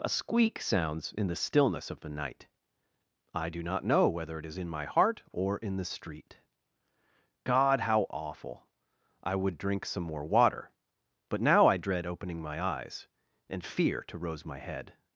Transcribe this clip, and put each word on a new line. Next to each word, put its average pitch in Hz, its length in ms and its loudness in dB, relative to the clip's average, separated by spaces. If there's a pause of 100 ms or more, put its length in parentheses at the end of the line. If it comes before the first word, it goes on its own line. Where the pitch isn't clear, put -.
A - 60 -4
squeak - 500 0
sounds 80 540 0
in 104 140 0
the 85 80 -2
stillness 123 560 2
of - 80 -8
the 80 100 -10
night. 73 380 -8 (840)
I 82 160 -2
do 82 120 -6
not 85 240 -4
know 139 240 4
whether 82 300 -4
it 78 60 -10
is 80 120 -8
in 90 100 -4
my 76 180 -4
heart 202 360 2 (100)
or 95 280 0
in 95 180 -4
the 92 80 -2
street. - 540 -12 (1040)
God, 135 380 4
how 110 280 2
awful! 76 580 -8 (560)
I 92 120 0
would 95 220 0
drink 98 280 -2
some - 180 -4
more 78 220 -4
water; 107 460 4 (580)
but 104 100 -2
now 156 280 6
I 101 100 6
dread 90 300 0
opening 87 340 -6
my 76 180 -6
eyes, 82 480 -6 (400)
and 92 160 -6
fear 98 440 0
to - 100 -10
rose 80 260 -4
my 71 140 -8
head. 69 360 -10 (220)